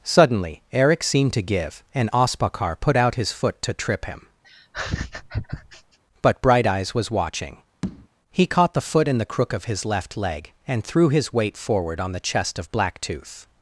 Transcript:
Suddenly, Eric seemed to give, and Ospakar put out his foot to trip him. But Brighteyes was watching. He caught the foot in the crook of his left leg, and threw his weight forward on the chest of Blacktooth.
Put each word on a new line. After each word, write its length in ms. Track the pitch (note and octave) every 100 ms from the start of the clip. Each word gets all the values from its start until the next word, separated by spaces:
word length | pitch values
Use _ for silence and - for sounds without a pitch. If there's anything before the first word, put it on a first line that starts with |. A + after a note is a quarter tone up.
Suddenly, 580 | - - D3 A2+ F2 - _
Eric 320 | A#2+ C#3 E3
seemed 300 | - C#3 C3+
to 100 | A#2+
give, 400 | F#2+ F#2+ D2+ - _
and 160 | C#3 A2
Ospakar 640 | B2 B2+ - G#2 - F2+ E2
put 160 | -
out 200 | C3 A#2+
his 160 | - G2+
foot 300 | - A#2+ -
to 120 | -
trip 320 | - - G2+
him. 200 | - - - _ _ - _ - - - - - - - - - - - _ _ _ _
But 200 | C3+ -
Brighteyes 520 | C3 B2 G#2+ F#2+ F#2+
was 180 | B2 G2+
watching. 460 | G#2+ E2 - D2 - _ _ - - - _ _
He 160 | - F3+
caught 280 | - F3
the 60 | D3
foot 280 | - D#3+ D3+
in 100 | B2
the 80 | G#2+
crook 260 | - B2
of 120 | A2
his 200 | - G#2
left 320 | A2 G2+ - -
leg, 360 | G2 D2+ - _ -
and 180 | A#2+
threw 240 | - E3 E3
his 240 | D3+ A#2+
weight 240 | A#2+ G#2+ -
forward 440 | - G#2 E2 E2
on 120 | F#2
the 80 | F#2
chest 380 | - A2 F2+ -
of 120 | F2
Blacktooth. 760 | A2+ F#2+ - - D#2 - - - _